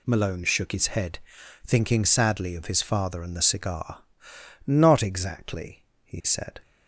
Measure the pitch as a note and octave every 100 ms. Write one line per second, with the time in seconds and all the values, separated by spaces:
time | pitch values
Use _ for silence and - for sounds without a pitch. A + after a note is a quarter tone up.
0 | - A#2 G2+ F2+ F2 - F#2 F#2+ - A2+
1 | F2+ - - - - - - B2 A2 A#2
2 | G2+ - A2 G#2 F#2 E2+ - F#2 - G#2+
3 | F#2+ F2 F2 F2 - F#2 G2 E2+ - -
4 | _ _ - - - - - C#3+ D#3+ C#3+
5 | G#2 F2+ F#2 - - E2 - - _ _
6 | _ - - - - - _ _